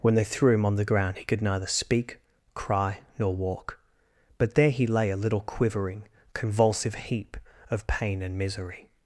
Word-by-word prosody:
When 115 -1 +5
they 110 - +5
threw 120 +4 +4
him 105 -1 +3
on 100 0 +2
the 105 0 0
ground 100 -3 +1
he - - -12
could 110 - 0
neither 95 -3 -1
speak, 120 +4 0 0.3
cry, 100 0 -1 0.2
nor 95 -4 0
walk, 95 -1 -5 0.6
but 120 -1 +1
there 150 0 +7
he 130 -3 +1
lay 110 -2 +2
a 95 - -2
little 105 0 0
quivering, 105 -3 -2 0.3
convulsive 110 0 +2
heap 110 -1 -6 0.3
of 110 -2 -4
pain 100 -4 -2
and 95 0 -6
misery. 95 -2 -6
105 Hz, 180 wpm, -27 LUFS, 95-115 Hz, 0.6 s, there